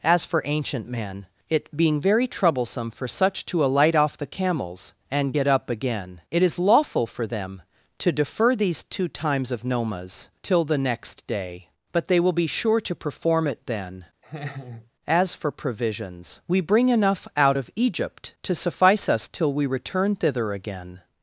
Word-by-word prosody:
As 170 +2 +4
for 160 -2 0
ancient 145 -5 -2
men, 100 -6 -7 0.2
it 155 -1 0
being 155 -3 +3
very 215 - +4
troublesome 125 - 0
for 125 +3 -7
such 190 +8 0
to 170 -4 0
alight 140 +4 +5
off 150 -1 +3
the 145 - -5
camels, 135 - -4 0.2
and 140 -1 0
get 140 -1 +1
up 135 -2 +2
again, 105 -7 -4
it 170 - +2
is 180 -1 +3
lawful 205 - +4
for 115 0 -5
them 95 -5 -7 0.4
to - - +2
defer 220 - +2
these 195 - -1
two 180 -2 -3
times 140 -5 -2
of 120 -1 -5
nomas 110 -7 -4
till 175 -3 +3
the 155 -1 0
next 125 -4 -4
day; 90 -3 -6 0.2
but 170 -1 0
they 180 -2 +4
will 180 +1 +3
be 170 0 +1
sure 225 +7 +2
to 180 -5 -4
perform 160 +2 0
it 140 -6 -4
then. 95 -5 -6 1.0
As 175 +4 +2
for 150 - -3
provisions, 110 - -5
we 185 +2 +3
bring 220 +9 +4
enough 200 -6 +2
out 140 -1 +5
of 135 - -4
Egypt 245 +2 -2
to 180 - -1
suffice 185 +4 +3
us 110 -1 +1
till 150 -4 -1
we 145 0 0
return 185 +10 -1
thither 125 - 0
again. 95 -2 -9
145 Hz, 170 wpm, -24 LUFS, 115-175 Hz, 1.0 s, alight